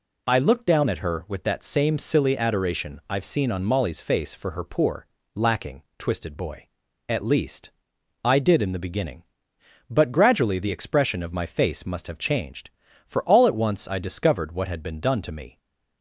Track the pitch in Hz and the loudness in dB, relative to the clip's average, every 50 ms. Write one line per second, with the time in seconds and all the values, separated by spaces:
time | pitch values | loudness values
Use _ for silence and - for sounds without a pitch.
0 | _ _ _ _ _ 123 123 131 135 180 240 233 _ - 165 151 147 120 92 80 | _ _ _ _ _ 2 2 4 4 4 2 2 _ 2 2 4 4 0 0 -2
1 | 92 90 85 80 82 - 101 90 _ 107 90 - - - - 151 143 151 156 147 | -2 -2 -2 -2 -4 -6 -8 -4 _ -2 -2 -2 -2 -2 0 2 2 2 0 0
2 | - - - 156 139 135 135 - 113 117 107 98 95 90 85 - - 78 71 67 | 0 2 2 4 4 2 0 0 0 0 0 0 0 0 -2 -2 -6 -8 -12 -14
3 | _ - 98 101 - - - 143 139 123 101 92 92 104 127 135 120 90 - - | _ -6 -6 -4 -2 -2 0 0 0 0 0 -2 0 0 2 2 0 0 -2 -6
4 | - - 135 92 76 - - - - 95 80 90 87 _ - - 160 104 73 73 | -2 0 0 0 0 -4 -10 -8 -8 -6 -6 -6 -8 _ -2 0 0 0 0 -4
5 | - _ _ _ _ _ _ 104 113 113 113 107 - 73 67 69 _ _ _ _ | -14 _ _ _ _ _ _ -2 0 0 0 -2 -6 -12 -14 -14 _ _ _ _
6 | - - 110 - - 80 73 76 92 78 73 - - _ _ _ _ _ _ _ | -2 -2 -2 -2 -4 -10 -8 -6 -8 -8 -8 -12 -18 _ _ _ _ _ _ _
7 | _ - 117 101 82 113 147 123 78 69 - - - - _ _ _ _ _ _ | _ -4 -4 -2 0 2 0 0 0 -4 -8 -10 -10 -14 _ _ _ _ _ _
8 | _ _ _ _ - 120 131 143 131 180 175 139 107 92 92 90 87 90 85 101 | _ _ _ _ 0 2 2 4 4 4 4 4 4 0 -2 -4 -6 -4 -4 -4
9 | 92 76 64 - _ _ _ _ _ _ _ _ _ _ _ _ _ _ 117 147 | -4 -4 -8 -14 _ _ _ _ _ _ _ _ _ _ _ _ _ _ 2 2
10 | 151 123 123 156 196 240 254 - 127 104 95 92 87 104 90 - - - - 147 | 2 2 4 4 6 6 6 4 2 2 0 0 -2 -4 -4 -4 -6 0 2 2
11 | 135 - - 92 85 85 85 90 87 - _ - 135 87 76 - - 92 90 85 | 2 2 -2 -4 -6 -4 -2 -4 -4 -2 _ 0 0 0 0 -4 -6 -4 -6 -6
12 | - - 82 - - - 147 123 82 65 62 - - - _ _ _ _ _ _ | -6 -8 -10 -6 -4 -2 -2 -2 -4 -8 -12 -16 -18 -18 _ _ _ _ _ _
13 | _ _ - 131 - - 190 240 254 214 117 110 113 107 104 95 - - 98 95 | _ _ -4 -4 2 6 6 6 6 6 4 2 0 0 0 -2 -4 -4 -4 -4
14 | 87 92 - - - 165 139 92 80 76 85 90 92 90 87 80 76 85 80 78 | -2 -4 -4 2 2 2 2 2 -2 -4 -2 -4 -4 -4 -4 -6 -6 -8 -8 -2
15 | - 127 135 107 - - 78 76 67 62 _ _ _ _ _ _ _ _ _ _ | -2 0 0 0 -4 -6 -10 -10 -12 -14 _ _ _ _ _ _ _ _ _ _